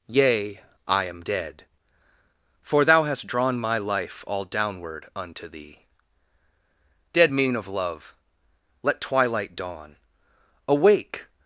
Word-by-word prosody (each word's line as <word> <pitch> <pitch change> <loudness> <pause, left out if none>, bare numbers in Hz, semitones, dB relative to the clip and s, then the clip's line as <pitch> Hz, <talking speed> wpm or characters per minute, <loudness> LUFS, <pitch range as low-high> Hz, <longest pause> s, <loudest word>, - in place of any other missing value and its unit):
"Yea, 115 -5 +2 0.3
I 95 -1 +2
am 85 -1 -11
dead; 85 - -5 1.0
for 145 -1 +3
thou 160 0 +7
hast 145 -4 -4
drawn 125 0 0
My 115 0 -1
life 100 -1 -4
all 100 -1 -4
downward 90 -6 -5
unto - - -10
thee. 75 -2 -18 1.3
Dead 170 -4 +6
moon 135 -2 +1
of 110 -5 -5
love! 95 -3 -6 0.7
let - - 0
twilight 115 -8 0
dawn: 80 -5 -11 0.7
Awake! 150 +9 +3
105 Hz, 115 wpm, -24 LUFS, 90-135 Hz, 1.3 s, thou